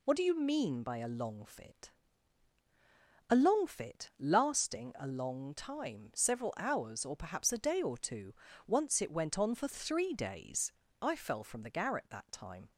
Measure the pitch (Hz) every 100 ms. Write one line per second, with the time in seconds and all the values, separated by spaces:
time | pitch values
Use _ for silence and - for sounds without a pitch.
0 | - 302 359 330 285 302 220 123 120 120
1 | 117 120 117 107 104 - - - - _
2 | _ _ _ _ _ _ _ _ _ _
3 | _ _ - 247 311 427 370 - 117 -
4 | - - 139 190 285 277 - - 123 -
5 | 139 131 127 131 135 143 - 294 190 107
6 | 107 - - 247 233 - 214 277 113 113
7 | 127 147 160 196 - 233 294 370 226 120
8 | - 113 98 - - - - 240 311 -
9 | 202 156 156 - 214 240 285 - - 320
10 | 370 262 - 190 - - - _ _ _
11 | 269 320 - 110 104 117 110 156 226 233
12 | - 101 - - 98 92 -